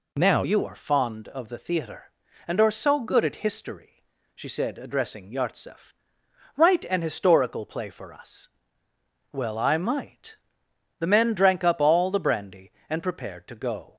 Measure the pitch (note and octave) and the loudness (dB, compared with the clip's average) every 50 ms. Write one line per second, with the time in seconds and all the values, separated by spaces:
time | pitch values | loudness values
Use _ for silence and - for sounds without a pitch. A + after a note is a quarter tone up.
0 | _ _ _ C#3 E3 G3 D#3+ A2 F#2 D#3 G3+ G#3 B2+ F#2+ - - - - D3 C#3+ | _ _ _ 0 2 4 4 2 2 2 0 0 0 -2 -8 -14 -2 0 2 2
1 | B2+ A#2 A2 A2 G#2+ - - C#3 A#2+ A2 A#2+ A2 _ - F3 E3 B2+ G#2 F#2+ - | 2 0 -4 -10 -12 -10 -10 -10 -8 -8 -10 -12 _ -4 -4 -4 -4 -6 -14 -16
2 | - _ _ _ _ _ _ - - - F3 F#3 A3 G#3+ G#3 - - D4 C#4+ D4 | -16 _ _ _ _ _ _ -18 -8 -4 2 4 4 4 4 2 2 2 2 0
3 | A#3 A3 C#4 B3 F3+ D3 - - - G#3+ - - - - G#2 E2+ - _ _ _ | 0 0 2 2 2 2 -4 -2 -4 -4 -4 -4 -8 -8 -12 -12 -16 _ _ _
4 | _ _ _ _ _ _ _ - - C3+ - - C3+ A#2 G2 G2+ B2+ B2 B2 C#3 | _ _ _ _ _ _ _ -12 -8 -6 -4 -2 -2 -4 -4 -8 -12 -4 -2 -2
5 | B2 - - G#2+ F#2 G2 A2+ C3+ B2+ A2+ - - - - - - - - _ _ | -2 -2 -6 -10 -12 -8 -4 -4 -4 -2 -4 -8 -10 -10 -12 -18 -20 -20 _ _
6 | _ _ _ _ _ _ _ _ - - _ - D#4+ F4+ F#4+ - - - F#3 F3+ | _ _ _ _ _ _ _ _ -20 -16 _ 4 6 6 6 2 0 -2 -2 -2
7 | E3 D#3+ - - - F#3 E3+ D3 B2+ A#2+ - A#2 G#2+ _ - B2+ A2 G2+ - - | 0 -2 -4 2 6 6 6 6 6 2 -4 -8 -8 _ -8 -8 -8 -8 -10 -14
8 | G2 E2+ D#2 D2+ - - - - - _ _ _ _ _ _ _ _ _ _ _ | -16 -16 -16 -16 -14 -12 -12 -12 -14 _ _ _ _ _ _ _ _ _ _ _
9 | _ _ _ _ _ _ - C#3 B2+ A2+ G#2+ A2 A#2 C3+ D#3 D#3+ F3+ G#3+ C#4 C#4+ | _ _ _ _ _ _ -6 -4 -4 -4 -2 0 0 2 2 2 0 -2 -2 -4
10 | - - _ _ - - - _ _ _ _ _ _ _ _ _ _ _ _ _ | -6 -10 _ _ -20 -20 -20 _ _ _ _ _ _ _ _ _ _ _ _ _
11 | E3+ F3 G3+ A3 A#3 A#3 A3 F3 F#3+ F#3+ F#3 F3+ F#3 F3 E3+ - D3 D3+ E3 F3 | 0 2 4 4 4 2 2 4 4 4 4 4 2 0 2 4 4 4 4 4
12 | F3+ F#3+ F#3 G3 D3+ D3+ B2 G#2 G2+ G2 - - F#2+ - _ _ _ _ D#3 E3+ | 2 0 -2 0 2 2 0 0 -2 -10 -16 -18 -20 -20 _ _ _ _ -6 -4
13 | - F#3 - - C3+ G2+ F2 F2 _ - A#2+ G#2+ - B2 A2 F#2+ D2+ - _ | -2 -4 -6 -4 -8 -10 -10 -10 _ -16 -12 -6 -4 -4 -4 -4 -8 -14 _